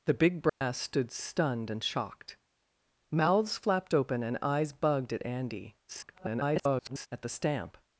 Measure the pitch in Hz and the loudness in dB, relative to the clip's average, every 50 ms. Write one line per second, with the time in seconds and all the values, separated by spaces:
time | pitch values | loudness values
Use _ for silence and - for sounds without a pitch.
0 | _ - 143 - 160 175 180 165 - 160 _ _ 135 123 127 - - - - 143 | _ 2 4 6 4 4 4 2 0 0 _ _ -2 -2 -2 -4 -8 -2 0 0
1 | 127 117 - - - - - - 165 139 123 117 113 110 107 110 - - - 135 | 0 0 -6 -12 -12 -4 0 0 2 2 2 -2 -2 -4 -4 -4 -4 -2 -2 -2
2 | 110 95 - _ - - - _ _ _ _ _ _ _ _ _ _ _ _ _ | -4 -4 -10 _ -18 -20 -20 _ _ _ _ _ _ _ _ _ _ _ _ _
3 | _ _ 156 165 156 165 185 214 220 214 - - - 214 190 185 185 - - 147 | _ _ 0 2 4 6 4 4 2 0 -6 -2 0 2 2 2 2 4 4 4
4 | 131 - 131 120 117 113 123 - - 143 143 147 156 147 135 _ - 151 147 135 | 4 2 0 0 0 -2 -2 -2 0 0 2 2 0 -2 -2 _ 2 2 2 2
5 | 131 - 117 - - 120 123 127 131 120 110 98 95 104 - _ _ - - - | 0 -2 -4 -4 -4 -4 -4 -4 -4 -4 -6 -8 -10 -12 -16 _ _ -18 -16 -16
6 | - - _ - - 110 110 120 139 143 151 165 - 139 135 127 _ - 135 - | -16 -16 _ -10 -6 -4 -2 -2 0 0 0 0 2 0 0 0 _ -6 -10 -10
7 | - _ 123 - - 117 - - - 156 147 120 85 90 - - _ _ _ | -10 _ -12 -8 -8 -8 -6 -2 -2 0 0 -2 -4 -8 -12 -20 _ _ _